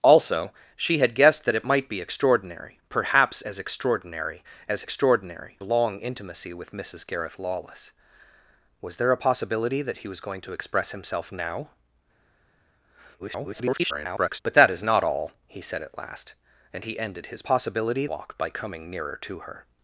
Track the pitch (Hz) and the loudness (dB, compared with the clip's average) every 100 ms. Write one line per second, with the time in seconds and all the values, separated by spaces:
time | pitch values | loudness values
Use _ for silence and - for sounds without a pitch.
0 | 127 151 - 82 92 - - - - 165 | 10 10 8 -4 -4 -12 -20 -8 -2 2
1 | 123 113 147 151 - 110 - 139 135 101 | 2 8 6 6 -2 -2 2 0 0 -8
2 | 85 - 135 117 95 82 - _ _ 120 | -6 2 4 4 2 -14 -16 _ _ -4
3 | - 135 135 - - 98 - - 127 107 | 4 4 4 0 -8 -8 -8 -2 0 0
4 | 87 82 80 82 - - - 104 - - | -2 -8 -8 -10 -18 -18 -6 -6 -4 2
5 | 135 117 92 85 - _ 98 120 117 98 | 4 4 2 -12 -14 _ 0 2 2 -2
6 | 117 127 95 87 87 87 82 101 95 87 | -8 -8 -10 -8 -8 -10 -10 -8 -10 -10
7 | - 87 80 - 92 92 71 - - _ | -6 -4 -6 -6 -4 -4 -8 -14 -16 _
8 | _ _ - _ _ _ _ _ 90 - | _ _ -20 _ _ _ _ _ -12 0
9 | 123 127 131 127 98 113 117 139 135 113 | 2 4 2 2 0 -2 0 -2 -4 -8
10 | 101 92 104 95 - 90 - 101 - 101 | -10 -10 -8 -10 -8 -10 -2 -2 -2 -6
11 | - 87 - 92 85 92 147 _ _ _ | -4 -6 -6 -6 -6 -6 -8 _ _ _
12 | _ _ _ _ _ _ _ _ _ _ | _ _ _ _ _ _ _ _ _ _
13 | - _ 101 - 120 101 127 - 175 73 | -20 _ -8 -6 -6 -2 0 2 -2 -2
14 | 73 95 87 - - 147 131 87 107 110 | -4 0 0 0 4 8 8 6 4 4
15 | 85 71 76 _ _ 98 - 82 78 - | 4 0 -4 _ _ -10 -8 -6 -8 -12
16 | - - - - _ _ _ 95 110 - | -12 -12 -14 -18 _ _ _ -10 -8 -6
17 | 110 87 - - - 127 - 107 113 123 | -6 -8 -10 -10 0 0 2 0 0 0
18 | 143 78 - - 80 - 107 82 82 90 | -2 -6 -10 -6 -4 -4 -8 -10 -10 -8
19 | 73 - - 90 - - _ _ | -8 -8 -10 -10 -10 -16 _ _